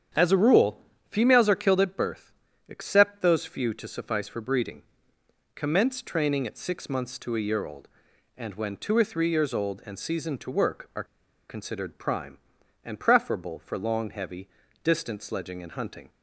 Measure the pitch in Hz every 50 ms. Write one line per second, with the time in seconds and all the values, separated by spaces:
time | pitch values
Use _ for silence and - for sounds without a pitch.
0 | _ _ _ 143 175 160 190 180 196 247 262 156 107 104 - - - _ _ _
1 | _ _ - 202 233 254 262 247 220 202 196 - - 202 190 180 196 180 - -
2 | 107 92 80 - _ _ _ _ _ _ _ _ _ - - - - - - 196
3 | 202 202 - _ - 175 170 156 - - - 139 127 117 110 - - 104 - -
4 | 113 - 113 104 104 - - 120 110 123 135 127 110 - - - _ _ _ _
5 | _ _ _ _ _ _ _ _ _ _ _ - - 147 156 185 226 262 - -
6 | - - - 170 151 147 143 139 131 107 _ - - - 180 - - - 135 131
7 | 123 123 - - - 123 117 113 107 104 107 104 90 78 73 69 71 _ _ _
8 | _ _ _ _ _ _ _ - 120 107 95 104 107 101 101 - - - 220 233
9 | 220 220 - 165 165 170 165 156 151 131 123 107 104 101 98 101 - 110 101 -
10 | - - 165 165 131 165 143 127 - 131 139 185 180 104 - - - _ _ 107
11 | 104 _ _ _ _ _ _ _ _ - - 110 - - 113 95 98 87 - _
12 | - 151 123 90 73 69 69 _ _ _ _ _ _ _ _ _ _ 117 110 -
13 | - - 247 233 - - 113 92 85 87 82 - _ - 113 98 95 113 113 113
14 | 113 104 - 107 95 80 90 90 98 _ _ _ _ _ _ _ _ 165 165 -
15 | - - 107 104 - - 113 98 87 - 90 90 87 85 - - - - - 78
16 | 67 - _ _